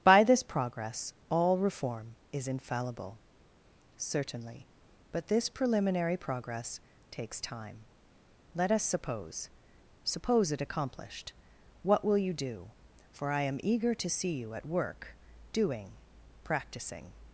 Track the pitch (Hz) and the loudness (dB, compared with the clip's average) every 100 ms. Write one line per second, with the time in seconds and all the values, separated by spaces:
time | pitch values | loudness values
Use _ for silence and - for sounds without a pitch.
0 | 185 196 220 254 - 151 123 120 110 - | 12 10 10 6 4 -2 -2 -4 -8 -6
1 | - - - 165 175 185 196 - 127 113 | -10 -14 0 2 4 4 2 0 -4 -4
2 | 113 117 - 143 127 131 - 123 123 113 | -10 -16 -8 -6 -4 -4 -2 -4 -2 -6
3 | 98 113 - - - _ - - - - | -12 -12 -20 -20 -20 _ -20 -20 -20 -12
4 | - 151 135 120 117 123 - - - - | -4 -2 -2 -8 -10 -14 -20 -20 -20 -20
5 | - 170 - 220 - - 254 220 196 180 | -8 -8 0 0 0 -2 2 2 2 2
6 | 170 180 - 127 120 117 120 - - - | 0 -2 -2 -6 -4 -8 -8 -12 -16 -20
7 | - - 113 - - 117 107 107 110 - | -14 -10 -8 -8 -8 -10 -12 -14 -20 -20
8 | - - - - - 170 185 214 - 175 | -20 -20 -20 -20 -10 -2 2 2 2 -2
9 | - 113 82 - - - - - - - | -2 -6 -6 -10 -12 -18 -20 -20 -20 -8
10 | - 185 - 240 175 147 143 - 135 - | -6 -4 2 4 4 0 -2 -2 -2 -6
11 | 107 - - - - - - - 175 208 | -14 -14 -14 -18 -20 -20 -20 -8 2 2
12 | 214 202 190 160 135 104 87 - - - | 4 2 2 -2 -4 -6 -12 -20 -20 -20
13 | - - 143 143 139 135 196 233 233 226 | -20 -6 -2 0 0 0 0 2 0 -2
14 | 175 - 185 147 110 110 147 175 113 - | -2 -2 -2 -2 -4 -8 -2 -2 -2 -6
15 | - - - - - 220 196 117 95 - | -16 -18 -20 -20 -4 0 2 0 -8 -18
16 | - - - - - 151 - 120 - 85 | -20 -20 -20 -20 -2 -2 -2 -10 -10 -10
17 | 87 - - | -14 -18 -20